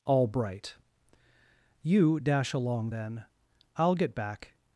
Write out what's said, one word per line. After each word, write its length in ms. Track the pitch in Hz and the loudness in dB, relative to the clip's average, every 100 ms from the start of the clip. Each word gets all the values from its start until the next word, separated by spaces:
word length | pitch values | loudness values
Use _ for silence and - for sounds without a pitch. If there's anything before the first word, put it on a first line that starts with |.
All 220 | - 135 120 | 2 2 2
bright. 480 | 127 107 95 - - _ _ _ _ _ _ _ _ _ _ | 0 -4 -8 -14 -18 _ _ _ _ _ _ _ _ _ _
You 360 | 151 202 156 156 | 2 4 4 4
dash 360 | 139 143 127 | 2 0 0
along 380 | 139 123 120 110 | -2 -2 -2 -4
then. 360 | 113 110 113 - _ _ _ _ - | -6 -8 -12 -14 _ _ _ _ -2
I'll 180 | 170 | 0
get 200 | 180 160 | 2 -2
back." 420 | 120 104 104 - _ _ | -2 -8 -10 -16 _ _